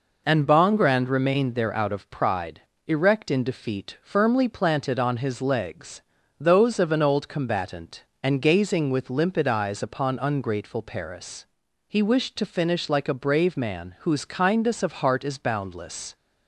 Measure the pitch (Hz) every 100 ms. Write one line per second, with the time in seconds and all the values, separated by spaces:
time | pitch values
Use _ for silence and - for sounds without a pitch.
0 | _ _ - 156 143 151 185 214 160 127
1 | 127 131 135 139 131 120 113 110 104 101
2 | _ - 117 92 85 78 _ _ - 156
3 | 185 214 - 135 123 - - 98 - -
4 | _ 202 220 254 254 - 180 151 - 123
5 | 123 120 135 120 131 127 87 - - -
6 | _ _ _ _ 156 185 240 220 170 156
7 | 147 143 - 156 123 104 90 87 82 -
8 | _ _ 135 139 151 180 208 175 143 131
9 | - 131 180 185 139 110 101 104 107 -
10 | 131 127 139 143 120 104 - 117 - 98
11 | 82 90 - - - _ _ _ _ 208
12 | 208 254 - - 214 - 165 175 - 147
13 | 147 131 139 151 175 147 113 87 90 -
14 | 180 147 - - 185 226 226 214 175 -
15 | 139 127 143 135 135 110 95 87 82 -
16 | - - _ _